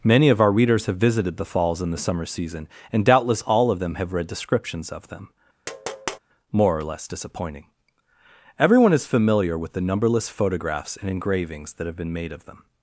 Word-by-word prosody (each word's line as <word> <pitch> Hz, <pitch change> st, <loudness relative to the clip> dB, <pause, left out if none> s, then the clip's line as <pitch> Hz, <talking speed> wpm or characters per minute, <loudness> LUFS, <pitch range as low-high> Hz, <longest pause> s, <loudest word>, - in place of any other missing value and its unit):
Many 125 Hz, +6 st, +7 dB
of 110 Hz, -4 st, +4 dB
our 105 Hz, -1 st, +7 dB
readers 115 Hz, 0 st, +3 dB
have 100 Hz, -3 st, -2 dB
visited 110 Hz, -5 st, +1 dB
the -, -, -5 dB
falls 85 Hz, -1 st, -1 dB
in 90 Hz, -2 st, -3 dB
the 85 Hz, -, -5 dB
summer 85 Hz, -2 st, -3 dB
season 80 Hz, -3 st, -8 dB, 0.2 s
and 110 Hz, -3 st, +1 dB
doubtless 120 Hz, -3 st, +5 dB
all 115 Hz, +3 st, +3 dB
of -, -, +1 dB
them 85 Hz, -3 st, -5 dB
have 95 Hz, 0 st, -6 dB
read 85 Hz, -2 st, -3 dB
descriptions 80 Hz, 0 st, -4 dB
of -, -, -12 dB
them, -, -, -16 dB, 1.2 s
more -, -, +3 dB
or -, -, -5 dB
less -, -, -9 dB
disappointing; -, -, -9 dB, 0.9 s
everyone 235 Hz, -5 st, +7 dB
is 145 Hz, -, +3 dB
familiar 105 Hz, -8 st, +2 dB
with 80 Hz, -, -9 dB
the 95 Hz, -, -5 dB
numberless 110 Hz, +5 st, 0 dB
photographs 90 Hz, -5 st, -3 dB
and 100 Hz, -2 st, -7 dB
engravings 90 Hz, -5 st, -4 dB
that 85 Hz, -, -8 dB
have 85 Hz, -, -9 dB
been 85 Hz, -1 st, -7 dB
made 85 Hz, -1 st, -7 dB
of 75 Hz, -, -14 dB
them. -, -, -21 dB
95 Hz, 190 wpm, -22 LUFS, 85-115 Hz, 1.2 s, Many